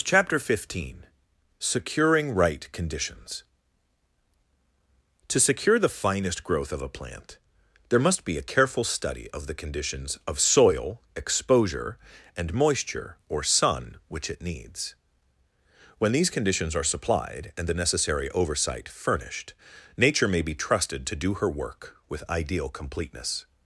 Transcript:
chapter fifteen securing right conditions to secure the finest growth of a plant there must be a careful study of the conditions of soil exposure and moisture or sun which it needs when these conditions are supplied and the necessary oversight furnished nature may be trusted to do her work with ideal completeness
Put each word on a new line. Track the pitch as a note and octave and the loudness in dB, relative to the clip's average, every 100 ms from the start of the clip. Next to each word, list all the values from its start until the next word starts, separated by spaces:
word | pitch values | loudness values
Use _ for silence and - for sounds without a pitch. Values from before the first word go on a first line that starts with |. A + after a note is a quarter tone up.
chapter | - F#3+ F#3 D#3 | 6 4 6 0
fifteen | - G#2+ - F#2 C2+ - - _ _ _ _ _ | 2 -2 -2 -8 -8 -12 -20 _ _ _ _ _
securing | - B2+ - - D#3 D#3+ D3 | -2 -2 -2 2 4 4 2
right | F#2+ E2+ D#2 - | 4 4 2 -10
conditions | - E2 D#2 - - - - - _ _ _ _ _ _ _ _ _ _ _ _ _ _ _ _ _ - | -6 -4 -2 -6 -8 -14 -14 -14 _ _ _ _ _ _ _ _ _ _ _ _ _ _ _ _ _ -2
to | - | 2
secure | - C3+ - A#3 | 4 4 4 4
the | F3 | 2
finest | - G2+ G2 F#2 - | 0 0 0 -2 -4
growth | - D#2 C#2 | -2 -2 0
of | D2 | -6
a | C2 | -6
plant | - C2 - - - _ _ _ _ _ | -10 -12 -12 -18 -20 _ _ _ _ _
there | A#2+ | 4
must | D#3 F#3 | 6 2
be | - D2 | -2 -4
a | - | 0
careful | - C3 - | 4 4 2
study | A#2 - D2 B1 A1+ | -2 -2 -4 -6 -10
of | D2 C#2+ | -10 -8
the | |
conditions | - D2+ C#2+ D2 C2+ C2+ - | -8 -6 -6 -6 -6 -8 -8
of | - - | -6 0
soil | - D3 A2+ C2 C2 A#2 _ | 4 8 8 6 -4 -10 _
exposure | - - - - B2+ G2+ C#2 A#1 A#2 - - - - | -10 -4 -4 4 4 4 -2 -8 -10 -20 -20 -14 -8
and | E2 | -4
moisture | G#2 D3+ C3 - - - - _ | 2 2 2 -4 -8 -10 -18 _
or | D2+ | -4
sun | - - D3 C2+ A#1 - _ | 2 2 2 0 -6 -16 _
which | E2 - | -8 -8
it | C#2 | -6
needs | F2 D#2 G#1+ - - - _ _ _ _ _ _ _ _ - _ | -6 -8 -12 -10 -10 -12 _ _ _ _ _ _ _ _ -20 _
when | G#2+ | 2
these | C3 F3+ | 2 2
conditions | - G2 F#2 - | 2 0 0 0
are | D#2 - | 0 -2
supplied | - - G2 - - - | -2 0 0 0 -12 -12
and | - E2+ | -6 -2
the | E2+ | 0
necessary | E2+ F2+ - D2 C#2 | 0 0 0 -2 -2
oversight | - E2 D2 - B1 - | 0 0 0 -2 -4 -10
furnished | - - G#2 - - - - - - - - | -6 -2 -2 -4 -12 -12 -20 -20 -20 -16 2
nature | C3 D3+ A2 | 2 4 2
may | F2 | 2
be | D#2 | -2
trusted | D2+ - G#2+ - C#2 | -4 0 0 0 -4
to | C2 | -6
do | D2 F2 | -2 -2
her | G2+ G2+ | 0 -2
work | D2 A#1+ - - - _ | -2 -8 -10 -20 -20 _
with | D2+ - | -10 -4
ideal | E2+ D2+ F2+ C#2 | -4 -2 -4 -4
completeness | - C#2+ F2 D#2 - - - - _ | -8 -8 -6 -8 -8 -8 -8 -10 _